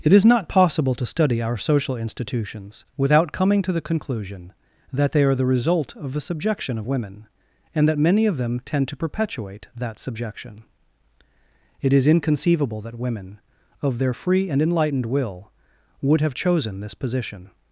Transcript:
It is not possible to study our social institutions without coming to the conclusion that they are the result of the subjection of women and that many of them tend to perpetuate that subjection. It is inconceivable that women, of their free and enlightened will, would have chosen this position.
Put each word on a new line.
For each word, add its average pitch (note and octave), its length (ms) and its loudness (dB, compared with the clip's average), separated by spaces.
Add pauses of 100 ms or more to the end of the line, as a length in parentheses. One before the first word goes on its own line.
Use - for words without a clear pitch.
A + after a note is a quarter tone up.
It D3+ 100 6
is G3 120 8
not A3+ 240 4
possible D3+ 460 2
to B2+ 100 -4
study B2 380 0
our A#2 140 -2
social C#3+ 380 0
institutions A2+ 880 -6 (120)
without D3+ 340 4
coming G3+ 300 2
to F#3 100 -2
the E3+ 100 -2
conclusion G2+ 680 -6 (400)
that C#3+ 200 0
they C#3+ 120 4
are C3+ 120 4
the B2+ 100 0
result C3 500 0
of D3 180 -8
the D3 80 -4
subjection D#3+ 580 -4
of G#2 80 -6
women A2 420 -4 (480)
and D3+ 120 4
that D#3 100 0
many F#3+ 280 4
of F3+ 120 0
them A#2+ 260 -2
tend C#3 240 -2
to - 80 -8
perpetuate A#2+ 800 -6
that A2+ 240 -8
subjection. A2+ 640 -8 (1160)
It C3+ 120 2
is C3+ 140 4
inconceivable D3+ 760 2
that A#2 160 -10
women, G#2 420 -6 (420)
of B2+ 180 -2
their C3 140 0
free F#3 380 0
and C#3+ 120 2
enlightened D#3 440 0
will, A2 440 -4 (520)
would C#3+ 200 4
have D3+ 120 0
chosen A#2+ 460 -2
this G#2 140 -8
position. A2+ 560 -6 (220)